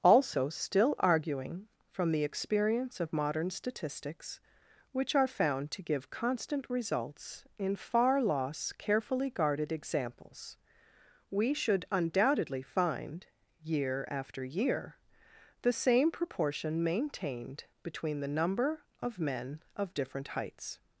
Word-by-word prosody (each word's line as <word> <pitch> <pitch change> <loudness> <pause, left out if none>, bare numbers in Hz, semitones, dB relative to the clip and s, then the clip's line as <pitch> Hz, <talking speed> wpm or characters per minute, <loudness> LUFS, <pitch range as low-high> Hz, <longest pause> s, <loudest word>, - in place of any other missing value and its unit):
Also 245 - +8
still 205 - +3
arguing 160 +2 +2 0.2
from 180 -3 +1
the 155 -1 +2
experience 215 - 0
of 165 -2 -3
modern 155 +3 0
statistics, 160 - -6 0.5
which 265 0 0
are 270 -2 +6
found 145 - 0
to 190 - -5
give 150 -5 -2
constant 255 +3 -2
results 245 -11 -3
in 195 -1 0
far 250 +6 +4
loss 145 - 0
carefully 255 +6 +1
guarded 150 - 0
examples 150 -6 -5 0.8
we 220 +8 +3
should 210 -11 +2
undoubtedly 190 - +3
find, 170 +2 -1 0.4
year 140 -4 -1
after 135 -1 -5
year, 170 - -1 0.6
the 245 - +5
same 255 +5 +5
proportion 160 - -1
maintained 165 - -2 0.2
between 155 -3 -4
the 140 - -3
number 195 - +1 0.2
of 245 -4 -4
men 145 -1 -3
of 200 -2 -3
different 135 0 -4
heights. - - -6
170 Hz, 115 wpm, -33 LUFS, 145-240 Hz, 0.8 s, Also